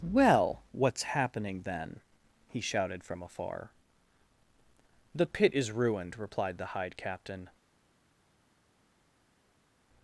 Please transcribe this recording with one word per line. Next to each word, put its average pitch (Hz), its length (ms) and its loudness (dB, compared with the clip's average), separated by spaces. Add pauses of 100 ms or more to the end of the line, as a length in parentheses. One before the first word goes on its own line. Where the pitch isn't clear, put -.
"Well! 175 680 6
what's 127 320 0
happening, 107 580 -2
then?" 85 380 -6 (480)
he - 120 -6
shouted 92 440 -2
from 90 180 -10
afar. 87 500 -10 (1400)
"The 170 120 2
pit 202 300 4
is 127 180 0
ruined," 107 460 0
replied 98 400 -4
the 95 100 -8
hide 92 300 -6
captain. 92 520 -10 (2500)